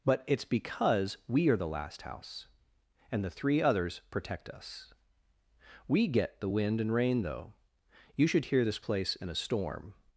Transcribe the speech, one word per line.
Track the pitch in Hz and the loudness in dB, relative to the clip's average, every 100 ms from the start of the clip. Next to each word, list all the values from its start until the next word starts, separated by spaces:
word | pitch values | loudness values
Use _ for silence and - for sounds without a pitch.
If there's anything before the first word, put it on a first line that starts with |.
But | - 131 | 2 0
it's | - 131 | 0 -2
because | - 117 - - 196 107 98 - - | 0 -2 -2 -2 2 2 0 -6 0
we | 127 170 | 2 4
are | 107 | 4
the | 85 | 0
last | 76 73 - | -4 -6 -10
house, | 64 53 - - - _ _ _ _ _ _ | -12 -12 -12 -16 -16 _ _ _ _ _ _
and | 110 | -4
the | 92 | -4
three | - 139 147 | -2 0 4
others | 160 101 87 - _ | 4 2 0 -6 _
protect | 98 - 92 - | -6 -4 -10 -10
us. | - - - - _ _ _ _ _ _ _ - - - | -14 -16 -16 -18 _ _ _ _ _ _ _ -20 -20 0
We | 170 226 | 2 4
get | 113 92 - | 2 2 -4
the | 98 | -2
wind | 104 104 113 | 0 2 0
and | 110 | 0
rain, | 117 123 123 | 2 2 2
though. | 87 64 85 - _ _ _ - - - | 0 -6 -10 -18 _ _ _ -20 -12 0
You | 156 | 2
should | 170 - | 2 2
hear | 135 | 2
this | 110 - | 2 -2
place | - 101 95 - | -2 -2 0 -4
in | 92 | -6
a | 80 | -6
storm. | - 113 85 - 92 - _ | -2 -2 -2 -6 -12 -18 _